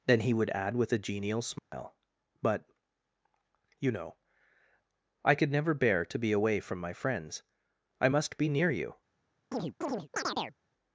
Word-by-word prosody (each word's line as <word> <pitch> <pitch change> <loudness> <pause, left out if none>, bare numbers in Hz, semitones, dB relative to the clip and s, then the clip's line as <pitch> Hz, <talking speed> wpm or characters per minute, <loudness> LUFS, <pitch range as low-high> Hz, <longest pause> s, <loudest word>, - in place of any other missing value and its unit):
Then 120 -3 +7
he 120 +2 +3
would 110 -1 +2
add 100 +3 -1
with 120 -1 +1
a 120 - +5
genial 100 +3 -3
smile: 120 - -9 0.5
"But, - - +1 1.1
you - - +2
know, - - -7 1.1
I 145 - +8
could 150 0 +2
never 150 +3 +2
bear 130 -4 +4
to - - -5
be 115 -2 +1
away 105 0 +3
from 95 - -7
my 85 0 -5
friends. 90 - -4 0.6
I 130 - +6
must 150 +2 +1
be 150 - +2
near 150 +5 +3
you. 435 +3 -4
120 Hz, 145 wpm, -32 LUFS, 105-145 Hz, 1.1 s, I